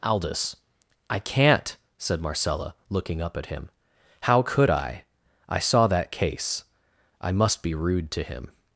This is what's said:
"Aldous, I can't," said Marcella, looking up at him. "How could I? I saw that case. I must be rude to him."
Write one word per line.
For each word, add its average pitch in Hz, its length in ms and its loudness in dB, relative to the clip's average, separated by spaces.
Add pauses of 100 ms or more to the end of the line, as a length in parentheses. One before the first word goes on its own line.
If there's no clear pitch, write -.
"Aldous, 101 520 -2 (560)
I - 80 -2
can't," - 580 2 (220)
said 82 240 -2
Marcella, 76 500 -4 (160)
looking 87 320 -4
up 85 160 -6
at 76 100 -8
him. - 220 -10 (520)
"How 123 200 4
could 127 300 2
I? 71 340 -2 (440)
I 87 100 -2
saw 113 300 4
that 87 240 0
case. - 500 -4 (560)
I 92 120 -4
must 101 320 2
be 85 100 -2
rude 82 380 0
to 78 120 -4
him." - 280 -10 (240)